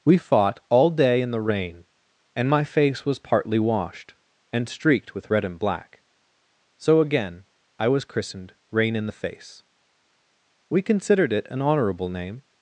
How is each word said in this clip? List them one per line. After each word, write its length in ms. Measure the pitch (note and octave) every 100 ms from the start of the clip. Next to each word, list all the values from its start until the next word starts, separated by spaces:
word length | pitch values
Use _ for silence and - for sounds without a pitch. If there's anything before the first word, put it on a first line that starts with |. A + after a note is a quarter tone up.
We 140 | - F#3
fought 420 | - A#2 G2 - _
all 200 | A#2+ E3
day 320 | D#3+ C3 B2
in 80 | B2
the 120 | A#2
rain, 440 | A2 G2+ F2+ E2+ - _ _ _ _
and 140 | B2 B2+
my 140 | D3
face 420 | D3 - C#3+ C3
was 140 | C#3+ C3
partly 400 | - A2+ A2 A2
washed 560 | A2 G#2+ E2+ - - _ _ _ _
and 160 | A#2+ A#2
streaked 460 | - D#3+ A#2+ -
with 180 | G2 -
red 140 | G#2+
and 160 | G2 E2+
black: 440 | G#2 E2+ - _ _ _ _ _ _ _ _ _
so 240 | - D#3+
again 420 | D3 C#3 G2 F2 - _ _ _
I 120 | A2
was 160 | C#3
christened 480 | - A#2 - G2 F2+ _ _
Rain 240 | A2 A2
in 120 | A2+ G#2+
the 120 | -
Face. 460 | F2 - - - _ _ _ _ _ _ _ _ _ _ _
We 140 | F3+
considered 500 | G3 G#3 - G3 C#3+
it 140 | G#2+ -
an 140 | B2+
honorable 460 | C#3 D#3 G#2+ F2 F#2
name. 340 | F2+ F2+ A#2+ _ _